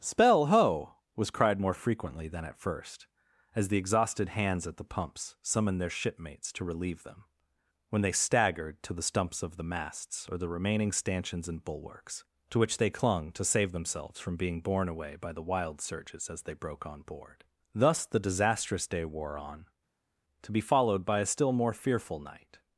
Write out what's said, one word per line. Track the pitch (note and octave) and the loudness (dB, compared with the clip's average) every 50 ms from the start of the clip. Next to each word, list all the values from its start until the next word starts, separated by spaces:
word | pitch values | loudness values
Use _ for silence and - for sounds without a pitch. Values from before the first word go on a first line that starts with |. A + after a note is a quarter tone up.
| - | -6
"Spell, | - - - A3+ B3 A3 D#3+ D3 | -2 4 6 8 8 8 8 6
ho!" | C#3+ G3+ A3+ G3 A2+ E2 D2+ D2 - - _ _ _ _ | 6 6 6 6 6 2 0 -4 -10 -16 _ _ _ _
was | - G#2+ - | -2 -2 -2
cried | - - A#2+ G#2+ G2+ G2 | 2 4 4 4 4 4
more | G2 F#2+ F2+ | 2 0 0
frequently | - - B2 A2+ - - D#2+ C#2 D#2+ D#2+ | 2 0 0 0 0 -4 -8 -8 -8 -8
than | D#2 D#2+ E2 D#2+ | -6 -6 -6 -8
at | D#2 - | -8 -10
first, | - - G2 D#2+ - - - - - - _ _ _ _ _ _ _ _ _ _ | -4 -4 -4 -4 -4 -8 -14 -18 -18 -20 _ _ _ _ _ _ _ _ _ _
as | A2+ G2+ | -2 0
the | F#2+ G#2 | 2 2
exhausted | G2 F#2 F#2+ G#2+ A2 A2+ - - - G2+ - | 0 2 4 4 4 4 2 0 -2 -2 -2
hands | - G#2+ G#2 G2 F#2 F2+ E2+ | 0 0 0 2 0 0 -2
at | F2 - | -6 -8
the | - - | -10 -12
pumps | _ - G#2 E2+ - _ - - - - _ _ | _ -4 -4 -4 -4 _ -12 -14 -14 -14 _ _
summoned | - - A2+ G#2+ G2+ F#2+ F2+ | -2 0 2 2 2 2 0
their | F2+ E2+ | -2 -2
shipmates | - - - A#2 - - E2 D2+ C#2 - - - - | -4 -2 -4 -4 -4 -4 -12 -12 -12 -10 -12 -10 -8
to | - F#2+ | -6 -6
relieve | F2 E2 E2 F2+ F2 E2 - - | -4 -4 -2 -2 -4 -4 -6 -10
them, | - F#2+ G2 - _ _ _ _ _ _ _ _ _ _ _ _ _ | -18 -18 -18 -20 _ _ _ _ _ _ _ _ _ _ _ _ _
when | - G#2+ | 2 2
they | G2+ F#2+ | 4 4
staggered | F2+ - - - C3+ A#2+ A2 F#2+ E2 E2+ D#2 D#2 D2+ _ | 4 2 2 4 6 6 6 4 2 0 -6 -8 -8 _
to | - - F#2+ | -10 -8 -6
the | E2+ E2 | -4 -4
stumps | - - G#2+ F#2 E2+ - - F2+ | 0 0 0 0 0 -2 -6 -8
of | E2+ E2+ | -8 -6
the | F2 E2 E2+ | -8 -6 -4
masts | F2 E2+ D#2 D2 - - - _ - - - | -4 -4 -6 -8 -10 -12 -12 _ -10 -12 -8
or | - F#2 E2+ | -8 -6 -4
the | F2+ E2+ | -4 -4
remaining | E2+ F2 F#2 G2+ G#2+ G#2+ G#2+ G#2 | -4 0 0 2 2 2 0 0
stanchions | G2 - - - F#2 F2+ - - - F2 E2 | 0 -2 -2 0 -2 -2 -2 -4 -6 -6 -6
and | E2+ E2 D#2+ _ | -6 -8 -6 _
bulwarks, | - D2+ D2 D#2+ - - - _ - - - - _ _ _ _ _ | -8 -8 -8 -10 -12 -16 -16 _ -14 -14 -14 -14 _ _ _ _ _
to | - | 2
which | A#2+ A2+ G#2+ - - | 2 4 4 2 0
they | A#2 A2+ | 0 0
clung | - - - A#2+ G2+ E2+ D#2 E2 - | 2 2 2 2 2 2 -2 -6 -6
to | - F#2 | -2 0
save | - - A2+ G2+ F#2 F2 | 2 2 2 2 2 0
themselves | E2+ E2 - - D#2 D2 D2+ - - | -4 -4 -4 -6 -6 -8 -12 -14 -10
from | - F2+ F2 | -6 -6 -2
being | E2 F#2+ F2+ E2+ E2+ | -2 -2 -2 -2 -2
borne | E2 G2 F#2+ F#2+ F#2+ F2 | -2 0 2 2 2 0
away | E2 D#2+ D2+ D2 - | -2 -6 -8 -10 -10
by | F2+ - E2+ | -8 -10 -8
the | D#2+ D#2+ D#2+ | -8 -6 -4
wild | E2+ F#2 F#2 F2 D#2+ D2+ D2 | -2 0 0 0 -2 -6 -8
surges | - - E2+ C#2+ C#2 - - - - - | -8 -8 -8 -10 -10 -12 -12 -10 -10 -10
as | E2+ D#2+ | -10 -10
they | - - D#2 | -10 -10 -10
broke | - - D#2 D2 - - | -8 -8 -8 -8 -8 -10
on | D#2 D2+ D2 D2 | -12 -12 -12 -12
board. | - D2+ C#2+ - - - _ - _ _ _ _ _ _ | -14 -14 -14 -14 -18 -20 _ -20 _ _ _ _ _ _
Thus | G#2+ B2 D3+ E3 - - | 4 4 4 4 2 -4
the | _ - A2 | _ -2 0
disastrous | G2 G2 F#2 F#2 G#2 A2 A2+ - - - G#2+ F2+ - | 0 0 2 4 4 4 4 2 0 -4 -4 -4 -2
day | - - F2 E2 | -4 -2 -4 -4
wore | D#2 D#2 D#2 D#2 D2 D2 | -4 -6 -6 -6 -6 -6
on, | D2 D2 D2 D2 D#2 E2 _ _ _ _ _ _ _ _ _ _ _ _ _ _ _ | -8 -8 -10 -12 -14 -18 _ _ _ _ _ _ _ _ _ _ _ _ _ _ _
to | - - | -10 -2
be | G#2+ A2 | -2 -2
followed | G#2 - D3 C3+ B2+ A2+ G2+ F#2+ F2+ | 2 4 4 6 6 4 2 2 2
by | G#2+ G#2 G#2 | 2 2 2
a | G#2 | 2
still | - - - D3+ C3 B2+ | 0 2 2 2 2 4
more | A#2+ A#2+ A#2 | 2 2 0
fearful | G#2+ - - C3+ B2 A2 - - F2 D2+ | 0 0 0 0 0 0 0 -4 -8 -8
night. | C#2+ D2 D2+ - _ _ - - _ _ _ | -8 -14 -16 -18 _ _ -20 -20 _ _ _